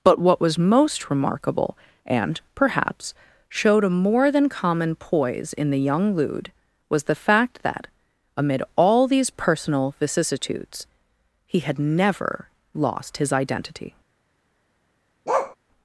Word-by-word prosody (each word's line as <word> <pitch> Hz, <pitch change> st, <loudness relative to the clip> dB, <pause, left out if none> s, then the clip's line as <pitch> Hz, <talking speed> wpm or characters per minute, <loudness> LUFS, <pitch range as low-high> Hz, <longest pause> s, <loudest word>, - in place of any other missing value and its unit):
But 185 Hz, -, +7 dB
what 180 Hz, 0 st, +4 dB
was 165 Hz, -1 st, +2 dB
most 240 Hz, -, +3 dB
remarkable, 140 Hz, 0 st, -2 dB, 0.3 s
and, -, -, -1 dB
perhaps, 275 Hz, -1 st, -1 dB, 0.3 s
showed 210 Hz, -1 st, +3 dB
a 195 Hz, -, +2 dB
more 215 Hz, +10 st, +3 dB
than 285 Hz, -1 st, +4 dB
common 165 Hz, -8 st, -1 dB
poise 150 Hz, -3 st, -3 dB
in 150 Hz, 0 st, -2 dB
the 135 Hz, -1 st, 0 dB
young 150 Hz, +10 st, +1 dB
lude, 150 Hz, -6 st, -3 dB, 0.4 s
was 150 Hz, -1 st, 0 dB
the 155 Hz, -, 0 dB
fact 215 Hz, +9 st, +2 dB
that, -, -, -5 dB, 0.5 s
amid 140 Hz, -2 st, 0 dB
all 220 Hz, +11 st, +6 dB
these 265 Hz, -2 st, +2 dB
personal 145 Hz, -5 st, -1 dB
vicissitudes, 150 Hz, -3 st, -3 dB, 0.6 s
he 185 Hz, -, -1 dB
had 150 Hz, -4 st, -5 dB
never 165 Hz, +6 st, -1 dB, 0.3 s
lost -, -, -4 dB
his 145 Hz, -2 st, -1 dB
identity. 135 Hz, 0 st, -4 dB
170 Hz, 120 wpm, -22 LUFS, 145-210 Hz, 0.6 s, But